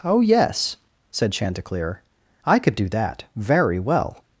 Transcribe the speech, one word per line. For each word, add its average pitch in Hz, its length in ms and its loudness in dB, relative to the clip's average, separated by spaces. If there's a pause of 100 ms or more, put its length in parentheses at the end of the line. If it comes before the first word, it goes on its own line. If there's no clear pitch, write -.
"Oh, 208 180 2
yes," - 560 2 (340)
said 107 200 0
Chanticleer, 90 680 -4 (440)
"I 208 140 4
could 143 160 0
do 98 140 -2
that 110 360 -4 (100)
very 110 440 0
well." 123 440 -2 (160)